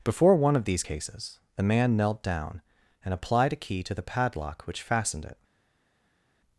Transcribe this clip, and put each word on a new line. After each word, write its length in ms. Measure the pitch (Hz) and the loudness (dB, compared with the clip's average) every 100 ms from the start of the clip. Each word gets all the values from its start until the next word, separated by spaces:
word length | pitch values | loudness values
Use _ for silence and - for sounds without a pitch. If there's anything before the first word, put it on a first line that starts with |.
Before 320 | - - 175 | -2 4 6
one 200 | 185 143 | 6 4
of 100 | 139 | 2
these 180 | 101 90 | 2 -2
cases 600 | - 76 - - - - _ - | -2 -8 -8 -12 -16 -16 _ -2
the 80 | |
man 320 | 98 113 123 107 | 2 4 4 4
knelt 260 | 104 110 | 2 0
down, 400 | - 85 73 85 _ _ _ _ | -4 -4 -4 -10 _ _ _ _
and 80 | 92 | -6
applied 400 | 92 - 120 135 | -6 0 2 2
a 40 | 156 | -2
key 260 | - 95 | -6 -6
to 140 | 90 101 | -4 -6
the 60 | |
padlock 600 | - 123 123 78 76 73 - | -4 -2 -2 -2 -8 -10 -12
which 160 | - | -12
fastened 420 | - 117 107 78 76 | -2 -2 0 -6 -12
it. 120 | - _ _ _ _ _ _ _ _ _ _ _ | -16 _ _ _ _ _ _ _ _ _ _ _